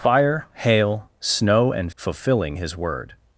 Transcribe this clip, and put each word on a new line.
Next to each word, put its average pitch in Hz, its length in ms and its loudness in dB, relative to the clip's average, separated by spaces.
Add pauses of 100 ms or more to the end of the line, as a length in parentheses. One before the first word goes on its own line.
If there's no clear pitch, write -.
Fire, 143 520 2
hail, 107 640 0
snow, 113 520 2
and 90 240 -4
fulfilling 90 600 -2
his 82 200 -8
word! 82 380 -8 (240)